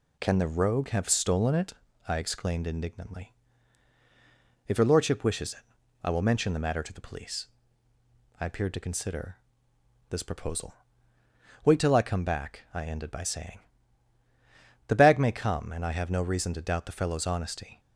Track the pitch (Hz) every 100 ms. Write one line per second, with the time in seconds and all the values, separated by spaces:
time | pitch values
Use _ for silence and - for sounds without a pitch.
0 | _ _ - 95 85 80 98 120 139 104
1 | - - - 90 117 156 185 - _ _
2 | - 80 82 - 90 85 82 80 85 -
3 | 92 90 92 _ _ _ _ _ _ _
4 | _ _ _ _ _ _ - 104 117 156
5 | - 131 113 - - - _ _ _ _
6 | 87 85 104 117 101 82 80 80 78 -
7 | - - - - - _ _ _ _ _
8 | _ _ _ _ 85 - 98 90 90 87
9 | 101 80 92 - _ _ _ _ _ _
10 | _ 87 - - 80 80 - - _ _
11 | _ _ _ _ - - 143 156 147 131
12 | - 95 90 78 73 - - 87 80 78
13 | 73 78 87 - - - _ _ _ _
14 | _ _ _ _ _ - - _ - 110
15 | 147 135 127 - 110 78 76 82 85 82
16 | 87 90 90 92 87 82 80 85 - -
17 | 90 80 90 87 82 - - - _